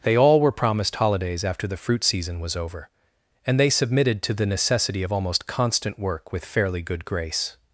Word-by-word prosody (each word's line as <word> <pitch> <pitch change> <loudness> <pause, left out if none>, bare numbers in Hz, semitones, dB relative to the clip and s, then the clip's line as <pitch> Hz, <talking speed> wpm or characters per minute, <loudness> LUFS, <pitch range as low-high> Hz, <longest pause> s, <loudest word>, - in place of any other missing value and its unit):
They 115 +1 +3
all 145 +4 +8
were 150 -1 +4
promised 110 -6 0
holidays 95 -5 -1
after 95 +2 -3
the 95 -1 -7
fruit 120 +7 -2
season 90 -2 +1
was 85 +1 -4
over, 85 -1 -8 0.6
and 125 +2 +1
they 140 0 +6
submitted 130 -5 +2
to 115 - 0
the 110 0 -1
necessity 100 0 +1
of 95 - -5
almost 95 -3 -1
constant 115 -4 -1
work 95 -5 -6
with - - -6
fairly 95 -5 -1
good 85 0 -7
grace. 80 -2 -3
100 Hz, 195 wpm, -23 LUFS, 90-120 Hz, 0.6 s, all